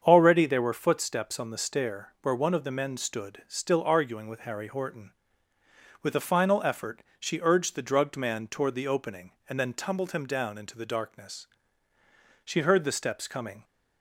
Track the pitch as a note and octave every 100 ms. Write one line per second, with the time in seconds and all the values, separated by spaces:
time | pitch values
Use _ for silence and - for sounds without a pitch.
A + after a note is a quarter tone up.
0 | - F3 E3 E3+ D3+ C3 A#2+ A2+ F3 E3
1 | - A#2+ G#2+ - A2+ A2 - D3 A#2+ G2+
2 | - _ C#3+ B2 D#3 F3 C#3 C3 C3+ B2+
3 | - A#2+ G2+ - - - - E3+ D#3 D#3+
4 | C3+ A2 G#2+ A2 B2 G#2 G#2+ C3+ C3 B2
5 | G2 _ _ _ _ _ _ _ - -
6 | D3+ C#3+ - F3 F#3+ G#3 E3+ - A2 -
7 | _ _ - D#3+ E3 F3+ - - B2+ C#3
8 | C#3+ C#3 B2 A2 A2 - C#3 B2 C#3 C3+
9 | B2 F#2+ F2+ _ - C3 B2+ A#2 - F#3+
10 | F3+ E3 C3+ C3+ A#2 G#2 G#2 A2 A2+ A#2
11 | A2 - F#2+ - - _ _ _ _ _
12 | _ _ _ _ - F3 D3+ F#3+ D3 -
13 | B2+ G#2+ - C3+ A2 G#2 _ _ _ _